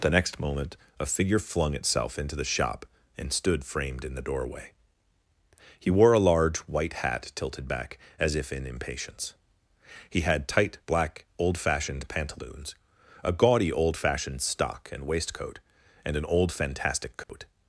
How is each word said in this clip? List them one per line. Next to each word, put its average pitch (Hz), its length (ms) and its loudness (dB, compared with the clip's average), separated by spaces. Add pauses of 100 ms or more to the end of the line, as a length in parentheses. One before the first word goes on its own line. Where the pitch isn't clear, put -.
The - 80 4
next 90 300 2
moment 73 380 -4 (220)
a 71 60 -2
figure 98 320 2
flung 78 380 0
itself - 420 -2
into 71 180 -6
the 69 80 -4
shop - 440 -2 (320)
and 67 120 -6
stood 80 320 0
framed 67 400 -6
in 65 120 -8
the 64 120 -8
doorway. 64 440 -4 (1080)
He 92 120 2
wore 110 220 10
a 104 120 6
large 82 340 6
white 76 340 -2
hat - 420 -4
tilted 67 320 -6
back 64 320 -6 (200)
as 80 140 2
if 73 180 -2
in 67 140 -6
impatience; - 680 -10 (760)
he 90 120 0
had 78 260 0
tight - 380 0
black 80 400 0 (120)
old 87 200 2
fashioned 73 500 -2
pantaloons, 71 680 -8 (500)
a 90 80 2
gaudy 117 400 4
old 80 240 2
fashioned 69 440 -2
stock - 480 -4
and 69 160 -10
waistcoat, - 540 -4 (460)
and 73 100 -2
an 73 80 0
old 87 300 4
fantastic - 640 -4
coat. - 260 -14 (240)